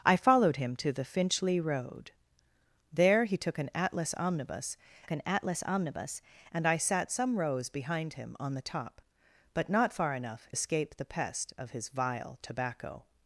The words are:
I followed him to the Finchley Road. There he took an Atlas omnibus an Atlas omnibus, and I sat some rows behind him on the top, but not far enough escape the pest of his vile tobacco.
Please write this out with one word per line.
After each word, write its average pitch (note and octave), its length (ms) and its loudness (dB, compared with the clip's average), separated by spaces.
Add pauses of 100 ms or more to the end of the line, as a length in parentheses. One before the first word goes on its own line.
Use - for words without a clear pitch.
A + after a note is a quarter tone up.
I B3 120 8
followed A#3+ 380 6
him B2 220 -2
to D3 140 0
the C3 140 -2
Finchley F3+ 540 0
Road. D3 520 -4 (840)
There F#3+ 320 6
he G3 120 0
took - 200 -2
an C#3+ 160 -2
Atlas E3+ 420 0
omnibus E3 600 -2 (340)
an D#3+ 140 -2
Atlas F#3 380 -2
omnibus, F3+ 560 -4 (320)
and E3 140 0
I E3 100 4
sat F3+ 340 0
some B3+ 260 0
rows C3+ 320 0
behind D#3 460 -4
him A#2 240 -10
on C#3 160 -2
the C3 60 -4
top, - 400 -8 (520)
but E3 160 -2
not G#3+ 240 2
far D3+ 220 0
enough A#2+ 360 -8
escape - 460 -2
the C#3 100 -6
pest - 520 -4
of B2 120 -10
his A#2+ 180 -6
vile B2+ 540 -4
tobacco. A#2+ 640 -6 (220)